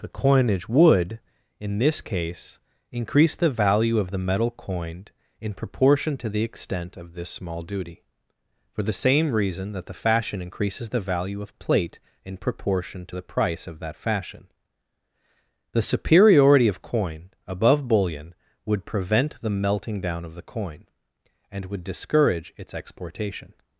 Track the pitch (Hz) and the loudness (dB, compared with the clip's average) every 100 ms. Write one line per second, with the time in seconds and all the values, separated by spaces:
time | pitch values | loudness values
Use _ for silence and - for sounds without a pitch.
0 | 101 - 135 135 123 95 - 123 170 98 | -12 0 4 4 4 0 2 6 8 6
1 | 87 110 _ _ _ _ 104 101 135 - | 2 -6 _ _ _ _ -4 0 0 0
2 | - 90 85 85 - - _ _ _ 120 | -4 -4 -4 -6 -16 -20 _ _ _ -8
3 | 117 147 156 - 165 117 101 104 117 113 | 0 4 4 4 -2 2 2 4 2 0
4 | 92 95 92 98 117 - - 90 82 85 | 0 -2 0 0 0 -4 -6 -6 -6 -10
5 | 104 _ _ _ 110 101 110 - 135 143 | -16 _ _ _ -8 -8 -10 2 4 4
6 | - 139 110 104 113 - - 92 87 - | 0 -4 -4 -2 -2 -6 -6 -4 -4 -10
7 | 85 85 85 - 87 82 85 101 85 85 | -12 -10 -8 -8 -6 -8 -6 -6 -6 -12
8 | _ _ _ _ _ _ _ - 101 - | _ _ _ _ _ _ _ -4 -2 0
9 | 127 143 160 110 98 87 98 101 - 92 | 2 2 2 0 -2 -4 -6 -8 -10 -4
10 | 113 113 - 98 87 - 104 - 113 120 | 0 0 0 -6 -8 -4 -4 -4 -4 -4
11 | 95 90 92 101 104 _ - 127 87 - | -2 -4 -4 -6 -10 _ 0 0 0 -8
12 | _ _ 95 95 - - - 95 - 92 | _ _ -12 -6 -6 -4 -2 0 -2 -12
13 | 90 90 - - 101 82 - 78 80 - | -10 -10 -6 -2 0 -2 -8 -10 -10 -6
14 | 113 104 - - - _ _ _ _ _ | -2 -2 -4 -16 -20 _ _ _ _ _
15 | _ _ _ _ _ _ _ 117 - 117 | _ _ _ _ _ _ _ -2 0 -2
16 | - 165 220 156 139 143 113 95 - 117 | 4 6 8 8 8 6 4 0 -4 -2
17 | 90 78 90 _ - 92 113 147 131 110 | -2 -6 -14 _ -10 0 2 2 2 2
18 | 92 73 82 - _ _ - 104 - 104 | 2 -4 -12 -18 _ _ -2 -2 -2 -6
19 | 92 110 147 - 110 101 98 101 - 104 | 0 0 0 -4 -4 0 0 -2 -2 -4
20 | 90 85 85 82 - 117 95 78 - _ | -4 -6 -8 -12 -10 -6 -6 -8 -18 _
21 | _ _ _ _ _ 98 92 98 90 - | _ _ _ _ _ -10 -6 -8 -6 -10
22 | - 151 139 85 82 - 95 85 - - | 0 4 4 2 -6 -16 -10 -10 -10 -12
23 | 87 - 107 - - _ _ | -12 -6 -6 -6 -16 _ _